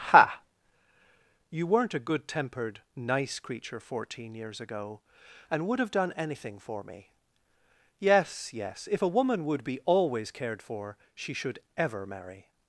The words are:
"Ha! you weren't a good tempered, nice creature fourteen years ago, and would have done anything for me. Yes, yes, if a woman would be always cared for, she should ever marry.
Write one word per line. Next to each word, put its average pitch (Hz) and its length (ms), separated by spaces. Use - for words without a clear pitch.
"Ha! - 320
you 170 180
weren't 220 260
a 151 60
good 147 280
tempered, 123 540
nice 131 440
creature 117 400
fourteen 113 560
years 110 260
ago, 107 400
and 160 180
would 247 120
have 240 120
done 185 240
anything 131 440
for 104 240
me. 98 260
Yes, 196 540
yes, 104 380
if 208 120
a 190 60
woman 220 360
would 147 200
be 127 220
always 151 460
cared 113 300
for, 104 340
she - 200
should - 260
ever 110 300
marry. 95 440